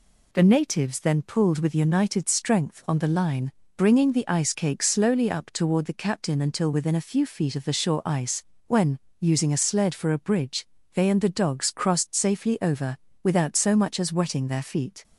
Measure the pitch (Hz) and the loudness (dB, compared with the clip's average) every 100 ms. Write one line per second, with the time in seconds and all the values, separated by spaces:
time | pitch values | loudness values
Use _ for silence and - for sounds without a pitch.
0 | _ _ _ - 185 254 311 170 135 - | _ _ _ 4 6 6 2 -2 -2 -2
1 | 165 151 - 226 202 151 156 151 156 180 | 0 0 0 0 2 2 0 0 2 2
2 | 202 196 156 - - 214 143 - - 156 | 0 -2 -2 -4 0 0 0 -8 -4 -2
3 | 156 165 175 135 131 - - - 196 247 | 0 0 0 -2 -4 -10 -20 0 4 4
4 | 277 247 - 175 147 - 156 139 - - | 4 0 0 0 0 -2 -4 -2 -2 2
5 | 214 254 226 175 - - 165 160 160 - | 2 2 0 -2 -8 -4 0 0 -2 -6
6 | 196 214 - 143 143 - 160 147 156 165 | -6 -4 -2 -2 -2 0 -2 0 0 -2
7 | - 269 285 - 147 139 143 143 185 156 | -2 -2 -2 -2 -4 -2 -4 -4 -2 -2
8 | - 139 127 - - - _ 233 160 135 | -2 -4 -4 -8 -10 -20 _ 2 2 -2
9 | - _ 170 156 151 147 - 208 196 - | -10 _ 0 2 2 0 0 0 -2 -2
10 | 160 156 - 202 131 - - - _ - | -2 -2 -2 -2 -2 -8 -12 -20 _ -2
11 | 190 202 208 185 175 131 - - 190 175 | 2 2 0 0 -2 -2 -6 -2 0 0
12 | - - 196 202 220 226 180 139 135 131 | -2 -2 0 0 -2 -2 -2 -2 -4 -8
13 | - - 190 180 151 - 202 214 202 - | -16 -4 0 2 0 0 2 2 0 -2
14 | 180 170 170 143 131 131 135 147 127 - | -4 -2 -2 -2 -4 -4 -4 -6 -6 -10
15 | - | -20